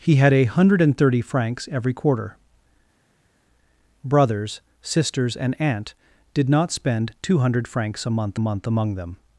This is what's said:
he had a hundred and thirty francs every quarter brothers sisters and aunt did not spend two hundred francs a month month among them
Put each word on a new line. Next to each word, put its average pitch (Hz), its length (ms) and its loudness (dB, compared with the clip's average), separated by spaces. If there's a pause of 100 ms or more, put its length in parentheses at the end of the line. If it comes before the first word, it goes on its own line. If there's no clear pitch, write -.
he 160 120 4
had 135 180 4
a 135 120 4
hundred 185 360 4
and 147 160 4
thirty 123 240 2
francs 120 500 -6
every 127 220 -4
quarter 117 420 -2 (1700)
brothers 123 580 0 (200)
sisters 127 540 -2
and 131 240 -4
aunt 120 340 -4 (400)
did 139 160 0
not 147 220 2
spend 113 400 -2 (100)
two 185 160 0
hundred 123 300 0
francs 107 400 -6
a - 20 -4
month 110 300 -4
month 107 300 -4
among 110 260 -2
them 90 240 -10 (220)